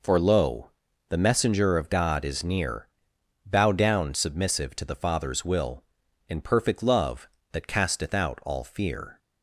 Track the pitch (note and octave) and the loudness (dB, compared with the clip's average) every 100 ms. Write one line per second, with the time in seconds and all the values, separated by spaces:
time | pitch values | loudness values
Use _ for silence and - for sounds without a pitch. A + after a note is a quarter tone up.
0 | - F2+ F2+ G#2+ D2 A#1 - _ _ _ | 4 4 6 4 2 -2 -14 _ _ _
1 | _ E2+ G2+ B2 B2 G2+ G2+ E2+ D#2 F#2 | _ 0 2 2 0 2 2 2 0 -2
2 | E2+ D2+ C#2+ C2+ F2 F#2 C#2+ G#1 - _ | 0 -2 -4 -6 -4 -2 -2 -6 -14 _
3 | _ _ _ _ - G2+ G#2+ F#2+ G#2+ G#2 | _ _ _ _ -2 2 4 4 2 2
4 | D2+ C2+ - D2+ F#2+ - C#2 - - D#2 | -2 -2 -4 -2 -2 -2 -4 -8 -8 -4
5 | F2 E2 C#2+ B1+ E2 F2+ B1+ B1 _ _ | -2 -2 -4 -6 -2 -2 -2 -8 _ _
6 | _ _ _ D#2+ - A#2 - G2+ A#2 A#2+ | _ _ _ -8 2 2 2 0 2 2
7 | C#2 B1 - _ _ E2 - A2 F#2 - | 2 -6 -16 _ _ -10 -4 -2 0 -2
8 | D#2+ G2+ E2 - - C2+ - - G2 - | -2 -2 -2 -4 -8 -8 -8 -4 -4 -4
9 | - - _ _ | -12 -18 _ _